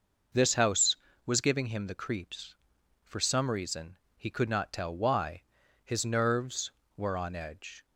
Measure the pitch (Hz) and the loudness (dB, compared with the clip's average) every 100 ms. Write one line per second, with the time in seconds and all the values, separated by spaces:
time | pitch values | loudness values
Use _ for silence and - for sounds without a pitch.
0 | _ _ _ 120 127 - 113 95 - - | _ _ _ 2 4 4 4 4 2 0
1 | _ _ - 123 143 135 127 110 98 95 | _ _ -2 2 2 0 -2 -4 -4 -6
2 | - 110 87 - - - _ _ _ _ | -4 -4 -4 -14 -14 -20 _ _ _ _
3 | _ - - 131 135 107 87 80 82 95 | _ -2 2 2 2 -2 -2 -6 -8 -16
4 | _ _ 110 - 113 107 - - 87 85 | _ _ -8 -2 0 0 -2 -4 -4 0
5 | 117 123 80 85 _ _ _ _ - 113 | 2 4 0 -8 _ _ _ _ -4 -2
6 | 117 117 117 120 127 - - _ _ - | 0 4 4 2 0 -6 -8 _ _ -4
7 | 101 92 87 87 80 76 - - _ | -2 -2 -4 -6 -8 -10 -16 -18 _